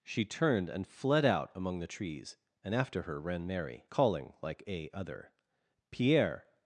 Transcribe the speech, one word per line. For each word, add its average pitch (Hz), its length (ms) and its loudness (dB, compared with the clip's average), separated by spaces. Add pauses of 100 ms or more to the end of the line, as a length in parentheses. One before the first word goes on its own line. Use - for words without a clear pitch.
She - 220 -2
turned 110 440 2
and 95 180 -4
fled 143 380 2
out 90 300 4
among 92 240 -2
the 85 80 -4
trees, 80 500 -8 (260)
and 101 120 -2
after 123 280 0
her 73 160 -6
ran 85 280 -4
Mary, 82 420 -6
calling, 87 520 2
like 78 260 -6
a 82 260 -6
other: 82 400 -10 (580)
"Pierre!" 123 560 4 (180)